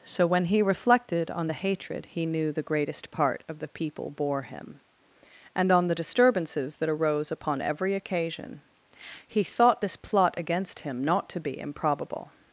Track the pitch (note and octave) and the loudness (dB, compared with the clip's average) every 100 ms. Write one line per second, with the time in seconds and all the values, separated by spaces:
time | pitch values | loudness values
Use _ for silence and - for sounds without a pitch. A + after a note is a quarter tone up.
0 | - - F3 F3+ E3+ G#3 G3 F#3 - A#3+ | -4 2 4 4 4 4 4 2 4 4
1 | - E3+ E3 E3+ D#3+ D#3 G3 F#3+ - - | 4 -2 -2 -2 -4 -2 -2 -2 -4 -8
2 | - E3+ E3 D#3+ D#3 D3+ D3 D3+ D3 D3 | -6 -4 -2 0 0 -2 0 0 0 -4
3 | - - C#3+ - - D3+ D3+ - D#3+ - | -8 0 0 0 -8 -10 -10 -6 -6 -4
4 | - C#3+ C#3+ C#3 B2+ - - D3+ _ _ | -8 -4 -2 -2 -6 -12 -14 -18 _ _
5 | _ _ - - - - F#3 F3+ F3 E3 | _ _ -20 -20 -8 -2 4 4 4 -2
6 | E3 - B3+ G3+ D#3+ D3+ C3+ - D#3+ D#3 | 0 4 4 4 -4 -4 -6 -4 -2 2
7 | D#3+ D3+ D3+ D#3 - C#3 - D3 F#3+ G3 | 2 2 -2 -4 -2 -2 -2 -2 -2 -2
8 | - F3+ E3 - - D3 _ _ _ - | -2 -2 -2 -6 -12 -14 _ _ _ -20
9 | - - - G#3+ F#3+ - A#3+ - G3 - | -20 -20 -2 -2 0 4 4 4 -4 -6
10 | - G#3 F#3 - E3 E3+ F#3+ - D3+ B2 | 0 4 4 2 -4 -4 -4 -8 -6 -4
11 | C#3+ F#3 - F3 D#3 - C#3+ - D#3 C#3+ | 0 0 -2 -6 -6 -8 -10 -4 -2 -2
12 | - - - _ _ | -4 -8 -10 _ _